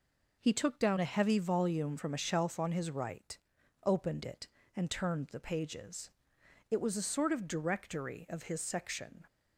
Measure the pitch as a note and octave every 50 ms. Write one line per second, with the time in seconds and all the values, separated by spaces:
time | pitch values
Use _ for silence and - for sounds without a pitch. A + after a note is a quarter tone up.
0 | _ _ _ _ _ _ _ _ - A#3+ G#3+ - - D4 - _ A#3+ G#3 G3 F#3
1 | F3+ - - G#3 G#3 G#3+ A3 G#3 F3 F3+ F3+ F3 F3+ F3 E3 D#3 D3+ D3 D3 C#3+
2 | - D#3 C#3+ D3 - - - E3+ E3+ E3+ - - E3 E3 E3 F3+ E3+ E3 C#3 C3+
3 | B2+ A2+ - - _ _ - _ _ _ _ _ _ _ _ _ - G3+ F#3+ F#3
4 | - E3+ D#3 D3+ C#3+ - - _ - - _ _ _ _ _ G3 F3+ E3+ - -
5 | F#3+ F3 E3+ D3+ C#3 - - - - - F3 D#3 D#3+ D#3 - - G#2+ G2 F2 -
6 | - - _ _ _ _ _ _ _ - - - _ _ A3 G#3 - A3+ F3+ G#3
7 | F#3+ - - C#4 D4 D#4+ D#4+ B3+ G3 D#3 F3+ D#3+ D3+ E3+ F#3+ - - - - G3
8 | C3+ B2+ - - E3+ - E3+ D#3+ - - E3 D#3+ - - - F3 - - - -
9 | - - - - D#3+ _ _ _ _ _ _